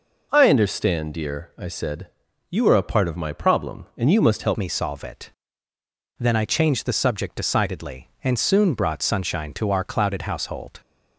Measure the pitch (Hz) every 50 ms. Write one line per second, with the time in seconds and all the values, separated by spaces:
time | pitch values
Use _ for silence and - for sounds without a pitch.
0 | _ _ _ _ _ _ - 294 285 220 151 117 107 95 - - - 101 87 80
1 | 78 78 76 85 76 71 71 73 80 _ _ - 101 87 - - 87 76 73 78
2 | - - _ _ _ _ _ _ _ _ 165 202 247 202 123 101 92 - - 110
3 | 98 85 78 87 82 76 76 - - 190 165 101 76 65 50 - 85 _ _ -
4 | 120 135 190 226 175 117 104 - - 113 92 - 98 87 - - - 76 73 71
5 | - 64 57 _ - - _ _ _ _ _ _ _ _ _ _ _ _ _ _
6 | _ _ _ _ 120 120 117 110 110 - - - 160 156 139 - - - - -
7 | - 131 110 95 98 90 _ - 95 - - 113 104 95 92 82 80 73 65 65
8 | 62 _ _ _ - 131 123 - - - 196 208 214 190 123 - 98 82 78 -
9 | - - 110 98 90 - - 82 76 76 76 - 110 101 98 95 92 - - 120
10 | 104 101 95 92 - 98 90 78 - - - 65 - - - - _ _ _ _
11 | _ _ _